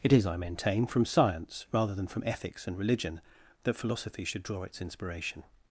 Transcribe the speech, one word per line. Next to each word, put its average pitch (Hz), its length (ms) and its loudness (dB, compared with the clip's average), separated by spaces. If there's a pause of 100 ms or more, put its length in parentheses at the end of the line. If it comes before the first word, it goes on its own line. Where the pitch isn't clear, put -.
It 135 80 6
is, 123 140 8
I 85 100 0
maintain, 87 520 0
from 120 180 4
science, 90 640 2
rather 110 220 2
than 95 140 -4
from - 180 -6
ethics - 420 -6
and 90 80 -6
religion, 98 460 -2 (420)
that 120 120 0
philosophy - 500 -6
should 92 180 -6
draw 95 200 -6
its - 180 -12
inspiration. 85 640 -8 (280)